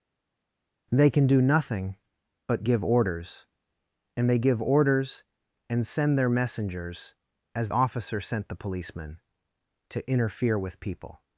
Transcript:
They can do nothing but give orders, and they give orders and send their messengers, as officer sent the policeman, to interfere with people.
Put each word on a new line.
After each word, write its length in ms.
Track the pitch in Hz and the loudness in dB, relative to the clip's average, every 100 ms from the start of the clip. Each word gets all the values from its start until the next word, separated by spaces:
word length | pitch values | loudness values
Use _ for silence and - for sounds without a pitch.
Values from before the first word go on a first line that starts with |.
| _ _ _ _ _ _ _ _ _ | _ _ _ _ _ _ _ _ _
They 200 | 127 147 | 4 6
can 160 | 147 135 | 6 4
do 120 | 135 | 6
nothing 580 | 127 156 - 101 95 95 _ _ _ _ - | 4 2 0 -6 -6 -10 _ _ _ _ -4
but 160 | 120 | -2
give 200 | 104 117 | 2 0
orders, 640 | 101 120 98 85 85 - _ _ _ _ _ _ _ - | 2 2 2 -2 -8 -16 _ _ _ _ _ _ _ -2
and 100 | 120 | 0
they 120 | 123 | 2
give 200 | 127 117 | 2 0
orders 640 | - 143 139 135 135 - _ _ _ _ _ | 2 2 4 2 -2 -12 _ _ _ _ _
and 160 | 120 | -2
send 320 | 113 - 147 139 | -2 0 0 2
their 120 | 127 | 2
messengers, 840 | 123 123 - 101 90 87 85 - _ _ _ _ | 0 -2 -4 -6 -6 -10 -12 -18 _ _ _ _
as 180 | 117 110 | -6 -2
officer 500 | 120 127 123 - 104 | 0 0 -2 -6 -6
sent 280 | - 110 101 | -4 -6 -6
the 80 | 87 | -8
policeman, 640 | 101 92 87 85 78 80 _ _ _ _ _ _ _ | -6 -6 -6 -10 -12 -14 _ _ _ _ _ _ _
to 200 | 120 - | -10 -2
interfere 480 | 127 113 - 120 107 | 0 0 0 0 0
with 220 | 92 - | -2 -8
people. 440 | 104 87 - 78 _ | -10 -10 -14 -20 _